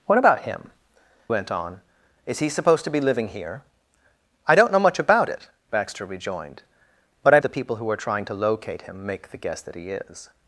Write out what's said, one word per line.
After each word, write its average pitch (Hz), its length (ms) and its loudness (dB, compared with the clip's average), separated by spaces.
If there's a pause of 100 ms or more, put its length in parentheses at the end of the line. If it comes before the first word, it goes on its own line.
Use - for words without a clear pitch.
"What 202 120 4
about 247 240 4
him?" 50 300 -10 (560)
went 104 240 -2
on. 87 300 -6 (460)
"Is - 120 -6
he 151 100 -2
supposed 165 360 2
to 165 60 -4
be 147 100 0
living 120 280 0
here?" 95 340 -12 (840)
"I 151 80 6
don't 220 180 6
know 196 60 4
much 185 200 4
about 190 300 2
it," - 200 -12 (220)
Baxter 104 340 -4
rejoined, 90 580 -10 (600)
"but 143 120 8
I 147 60 8
the - 80 -2
people 123 280 -6
who 113 140 -6
are 107 60 0
trying 104 300 -4
to 110 80 -8
locate 104 480 -4
him 95 240 -14
make 98 240 -10
the - 80 -16
guess 85 240 -8
that - 120 -16
he 85 160 -12
is. - 400 -12 (180)